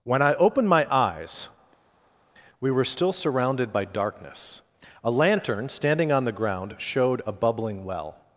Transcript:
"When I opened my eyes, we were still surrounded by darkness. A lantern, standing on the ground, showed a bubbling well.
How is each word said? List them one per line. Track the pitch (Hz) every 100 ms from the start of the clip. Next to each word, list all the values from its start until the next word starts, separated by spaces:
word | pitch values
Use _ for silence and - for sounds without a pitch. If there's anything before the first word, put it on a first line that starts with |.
"When | 120 131
I | 143
opened | 139 180 269 214
my | 165 147
eyes, | 135 107 80 80 - - _ _ _ _ _ _ _ _ - - _
we | 131
were | 131
still | 123 - 180
surrounded | 185 160 127 127 131 120
by | 104
darkness. | 98 104 104 - 80 - - - _ _ - -
A | 117
lantern, | 120 165 208 - 104 135
standing | - 147 156 160
on | 135
the | 123
ground, | 104 110 92 98 -
showed | - 135 127 123 -
a |
bubbling | 101 117 113 110 98
well. | 95 90 76 - _